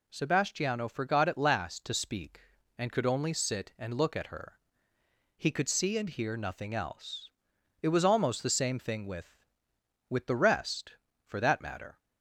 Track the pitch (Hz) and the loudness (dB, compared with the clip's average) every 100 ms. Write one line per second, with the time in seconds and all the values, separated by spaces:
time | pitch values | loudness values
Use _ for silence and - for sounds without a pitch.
0 | _ - 143 180 202 - 143 120 117 - | _ -8 2 4 2 -2 -2 0 -4 -4
1 | 131 147 156 139 147 120 87 - - 110 | 2 4 4 4 4 4 0 -10 -4 -4
2 | - 104 82 - - _ _ - 120 - | -2 -6 -6 -16 -20 _ _ -8 -4 0
3 | 123 135 156 165 - 101 - _ 113 120 | 2 0 0 -2 -2 -4 -6 _ -6 0
4 | 156 - - 80 - _ _ _ _ _ | 0 0 -8 -10 -12 _ _ _ _ _
5 | _ _ _ _ 156 147 143 - 185 220 | _ _ _ _ 0 0 0 0 0 -2
6 | 208 135 110 113 101 - 104 110 78 - | -4 -4 -4 -2 -4 -6 -4 -4 -4 -8
7 | - - - _ _ _ _ _ 160 170 | -12 -12 -14 _ _ _ _ _ 2 4
8 | 185 220 147 113 127 - 127 127 - 110 | 6 6 4 0 0 0 0 -2 -4 -6
9 | 98 87 - _ _ _ _ _ _ _ | -6 -8 -10 _ _ _ _ _ _ _
10 | _ 127 - 123 202 170 - - - - | _ -4 0 2 4 2 -2 -8 -10 -20
11 | _ _ _ 101 123 147 71 - - - | _ _ _ 0 2 2 -2 -10 -14 -16
12 | _ _ | _ _